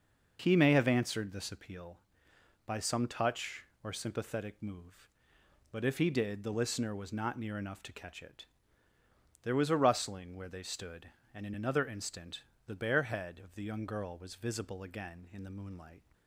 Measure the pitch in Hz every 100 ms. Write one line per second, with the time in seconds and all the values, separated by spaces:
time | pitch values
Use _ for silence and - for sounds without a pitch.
0 | _ _ _ - 175 180 143 143 123 123
1 | 117 110 101 95 - 98 - 92 87 87
2 | _ _ _ _ _ _ - 110 - 117
3 | 120 - 117 - - - - _ 110 101
4 | 120 113 - 113 104 - 104 90 87 -
5 | - _ _ _ _ _ _ 110 123 135
6 | 170 127 107 101 107 107 120 - 110 101
7 | 98 104 113 123 110 104 98 98 - -
8 | - - 80 - - _ _ _ _ _
9 | _ _ _ _ 113 131 147 160 131 120
10 | - 95 87 92 92 92 92 - 92 85
11 | 92 _ _ 104 101 101 117 139 131 104
12 | - - 87 - - _ - 98 110 139
13 | 123 113 87 87 98 107 104 110 104 107
14 | 95 87 92 - 120 110 101 95 95 104
15 | 90 87 87 101 95 98 98 90 80 82
16 | _ _